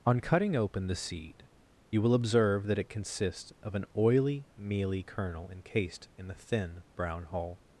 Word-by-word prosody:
On 120 +1 +5
cutting 180 +10 +3
open 95 -3 0
the 95 - -1
seed 80 -2 -8 0.4
you 110 -1 +3
will 120 +3 +6
observe 110 -4 +4
that 105 -1 +1
it 100 - -3
consists 105 -4 -4
of 105 -1 -8
an 100 -1 -2
oily, 135 +6 +4
mealy 100 -2 -2
kernel 90 -2 -7
encased 95 0 -4
in 95 - -13
the 95 - -9
thin 90 -5 -4
brown 85 -1 -4
hull. 90 +1 -6
100 Hz, 170 wpm, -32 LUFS, 90-115 Hz, 0.4 s, will